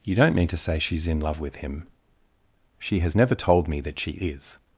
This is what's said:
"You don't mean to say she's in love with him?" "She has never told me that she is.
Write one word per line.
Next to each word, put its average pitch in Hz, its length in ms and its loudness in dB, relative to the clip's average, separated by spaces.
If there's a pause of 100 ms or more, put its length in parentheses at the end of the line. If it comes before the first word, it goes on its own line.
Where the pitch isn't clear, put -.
"You 95 120 -2
don't 156 200 4
mean 87 120 4
to 80 100 -4
say 80 220 -2
she's 80 280 -2
in 80 120 0
love 76 200 -2
with 73 180 -8
him?" 71 300 -10 (920)
"She 98 220 -2
has 85 160 0
never 123 200 4
told 87 320 4
me 73 140 -4
that 71 180 -8
she - 120 -6
is. 76 460 -8 (200)